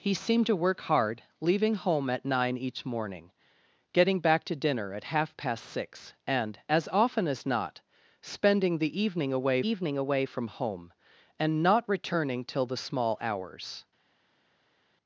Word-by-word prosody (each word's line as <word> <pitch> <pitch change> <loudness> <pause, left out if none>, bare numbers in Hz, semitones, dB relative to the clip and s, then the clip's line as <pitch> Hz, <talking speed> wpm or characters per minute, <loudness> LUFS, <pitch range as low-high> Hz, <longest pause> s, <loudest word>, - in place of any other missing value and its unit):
He 200 -1 +1
seemed 230 +3 +2
to 225 - +4
work 185 +1 +1
hard, 115 -7 +1 0.2
leaving 205 +7 +3
home 160 -9 0
at 125 +1 -2
nine 125 -2 +1
each 130 +1 -6
morning, 100 -8 -6 0.6
getting 185 +2 +5
back 160 -1 +4
to 175 - -3
dinner 125 -10 -1
at 105 - -8
half 155 0 0
past 120 -4 -4
six, - - -9
and, 115 -6 -1
as 155 +1 +2
often 220 -1 +2
as 135 -4 -3
not, - - -2 0.4
spending 195 -5 +2
the 155 +3 -1
evening 175 -10 0
away 130 0 +2
evening 185 -10 -1
away 135 0 +1
from 125 -3 -5
home, 90 -5 -6 0.4
and 155 0 +1
not 205 +6 +6
returning 155 -10 -1
till 130 -2 -1
the 130 -1 -5
small 115 -5 -1
hours. 100 -6 -6
145 Hz, 155 wpm, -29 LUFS, 125-180 Hz, 0.6 s, not